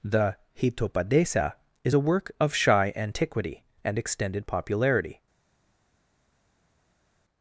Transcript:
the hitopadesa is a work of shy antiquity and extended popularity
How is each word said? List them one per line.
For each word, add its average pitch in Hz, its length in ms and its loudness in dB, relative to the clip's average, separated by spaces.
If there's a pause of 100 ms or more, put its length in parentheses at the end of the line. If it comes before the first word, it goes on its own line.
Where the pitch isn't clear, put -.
the 107 340 0 (220)
hitopadesa 110 920 0 (300)
is 131 120 2
a 143 60 4
work 165 400 0
of 151 160 0
shy 101 400 4
antiquity 107 720 -4 (180)
and 107 160 -2
extended 101 480 -4
popularity 104 720 -2 (2250)